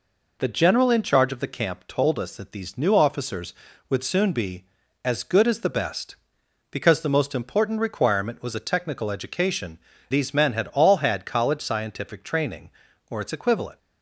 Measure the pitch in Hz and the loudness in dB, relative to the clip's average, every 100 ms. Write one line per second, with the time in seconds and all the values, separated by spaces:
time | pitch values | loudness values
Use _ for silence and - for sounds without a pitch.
0 | _ _ _ _ 127 - 170 233 254 233 | _ _ _ _ -4 4 4 6 4 2
1 | - 135 131 120 135 - 101 90 - - | 4 4 4 0 -8 -4 -4 -4 -8 0
2 | 143 135 90 - 98 101 90 - 160 214 | 0 0 -4 -8 -10 -8 -10 -2 2 4
3 | 147 - - 90 87 - - - _ 131 | 4 2 -6 -8 -8 -14 -20 -20 _ -4
4 | - 185 208 123 98 90 _ _ _ _ | 0 0 0 0 -4 -6 _ _ _ _
5 | 127 120 - 185 226 220 165 123 87 - | -4 -4 2 4 4 2 -2 -2 -4 -8
6 | - - _ _ _ _ _ 143 170 156 | -14 -20 _ _ _ _ _ 2 4 4
7 | 147 143 139 131 - 208 208 220 220 - | 2 2 2 -4 -2 -2 0 -2 -4 2
8 | 123 101 101 117 123 110 - 175 170 135 | 2 2 -2 -6 -6 -6 -2 -4 -4 -6
9 | 107 101 104 - 190 180 87 80 _ _ | -4 -4 -8 -4 -2 -2 -8 -12 _ _
10 | _ 139 135 143 147 110 104 139 165 190 | _ -2 0 0 0 0 -4 2 4 4
11 | 135 98 - 123 123 151 - 110 110 - | 2 -2 -2 0 0 -2 -2 -4 -4 -8
12 | 101 101 - 160 147 80 82 _ _ _ | -10 -12 -6 -4 -4 -8 -14 _ _ _
13 | _ 110 104 147 - 226 90 - _ _ | _ -8 -6 -4 0 0 -2 -12 _ _